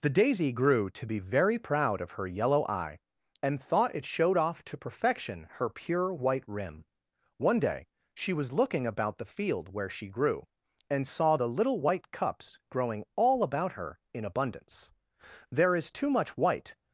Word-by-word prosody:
The 150 - +3
Daisy 195 - +4
grew 125 -4 +4
to 95 - -9
be 110 -2 -3
very 190 - +3
proud 145 - +1
of 90 - -7
her 95 - -6
yellow 120 +11 +2
eye 85 -7 -4 0.4
and 140 -1 0
thought 230 - +2
it - - -5
showed 175 +2 +3
off 160 0 +1
to - - -10
perfection 80 -2 -2
her - - -1
pure 180 +2 -2
white 130 -4 0
rim. 95 -7 -9 0.5
One - - +3
day - - -1 0.3
she 190 - -1
was 145 -6 -2
looking 160 - +1
about 105 -1 -2
the - - -10
field 195 - -3
where 100 -2 -4
she 105 - -6
grew 95 - 0 0.4
and 140 -1 0
saw 155 +3 +4
the 125 -6 +2
little 225 - +1
White 180 -1 0
Cups - - -4
growing 115 -5 -2
all 245 +2 +5
about 180 0 0
her 85 -7 -9 0.2
in - - -6
abundance. - - -5 0.6
"There 180 0 +4
is 165 - -3
too 285 - -1
much 260 - +1
white - - 0
140 Hz, 175 wpm, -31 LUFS, -, 0.6 s, all